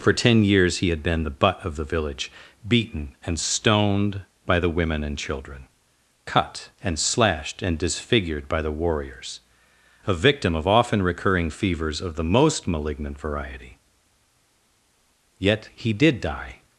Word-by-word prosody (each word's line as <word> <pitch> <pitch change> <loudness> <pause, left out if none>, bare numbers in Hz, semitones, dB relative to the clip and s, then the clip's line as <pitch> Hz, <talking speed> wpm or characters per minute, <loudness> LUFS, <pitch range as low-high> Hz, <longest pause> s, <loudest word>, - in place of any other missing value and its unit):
For - - +5
ten 115 -4 +5
years 90 -3 +4
he 95 - 0
had 80 -3 -3
been 80 -2 0
the 80 - -5
butt 70 - +2
of 80 - -6
the 80 - -5
village, 75 -4 -5 0.3
beaten 105 - -1
and 85 - -4
stoned 100 +1 +2 0.2
by 90 - +3
the 90 0 +1
women 80 -2 -2
and 75 -1 -7
children, 65 -1 -8 0.6
cut - - -1
and 80 - -4
slashed 75 -2 +1
and 85 -5 -2
disfigured 80 - -1
by 80 -2 -1
the 75 0 -4
warriors; 75 -5 -5 0.7
a - - +2
victim 140 - +3
of 80 +2 -4
often 115 0 +4
recurring 90 -1 0
fevers 80 -4 -3
of 90 -4 -8
the 85 - -4
most 145 - +3
malignant 75 -4 -5
variety. 75 -4 -9 1.6
Yet 105 +3 +1
he 115 - -2
did 155 +10 +4
die. 75 -7 -8
85 Hz, 150 wpm, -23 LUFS, 75-100 Hz, 1.6 s, For